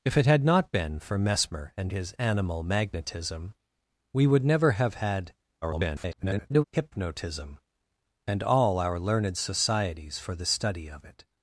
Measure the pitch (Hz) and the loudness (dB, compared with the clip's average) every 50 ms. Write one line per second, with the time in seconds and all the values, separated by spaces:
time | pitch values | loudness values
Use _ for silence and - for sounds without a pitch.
0 | _ 135 - 151 127 143 151 147 139 160 170 185 180 - - 95 82 78 78 76 | _ 2 2 4 6 6 6 6 6 4 4 4 2 2 0 -2 0 0 -4 -8
1 | - - 101 98 101 104 104 - - - - 76 73 76 _ - 95 92 98 98 | -6 -2 0 2 2 2 2 0 0 -2 -4 -10 -10 -10 _ -6 -4 -4 -4 -4
2 | 90 90 - - 123 113 107 104 95 90 85 82 82 87 98 104 110 98 - 82 | -6 -6 -6 -2 -2 0 2 2 0 0 -2 -4 -2 0 0 0 0 0 -4 -8
3 | 78 - - 85 82 - 82 80 82 98 - _ _ _ _ _ _ _ _ _ | -8 -6 -8 -8 -8 -8 -8 -8 -10 -12 -14 _ _ _ _ _ _ _ _ _
4 | _ _ - 131 143 139 139 139 127 143 156 160 165 151 107 95 127 117 - - | _ _ 2 4 4 6 6 4 4 4 2 4 4 4 4 4 0 0 0 -2
5 | 107 104 101 95 90 87 _ _ _ _ _ _ 82 80 76 80 92 82 76 73 | -2 -2 -2 -2 -4 -8 _ _ _ _ _ _ -4 -4 -2 0 -2 -2 -2 -4
6 | - 87 80 _ - 95 95 104 - _ 139 151 147 _ - 160 151 _ - 104 | -6 -6 -6 _ -4 -2 -2 -2 -4 _ 0 0 0 _ -2 -4 -4 _ -6 -6
7 | 92 85 78 - - 85 78 76 73 71 71 - _ _ _ _ _ _ _ _ | -6 -6 -6 -6 -8 -8 -8 -10 -12 -12 -14 -18 _ _ _ _ _ _ _ _
8 | _ _ _ _ _ - 101 98 104 - 127 131 123 104 92 90 87 87 87 87 | _ _ _ _ _ -4 -2 -2 2 2 4 4 4 4 2 2 0 0 -2 -2
9 | 87 101 110 110 104 95 90 - - - 95 - - - 110 107 101 90 78 80 | 0 0 0 0 0 -2 -2 -4 -6 -6 -4 -2 0 0 0 0 -2 -2 -4 -8
10 | 78 76 - - - - 90 80 87 - - - - 107 95 87 78 78 76 73 | -12 -12 -12 -10 -8 -8 -8 -4 -2 -2 -2 0 -2 -4 -4 -4 -10 -12 -14 -16
11 | - - - - - _ _ _ | -18 -20 -20 -20 -20 _ _ _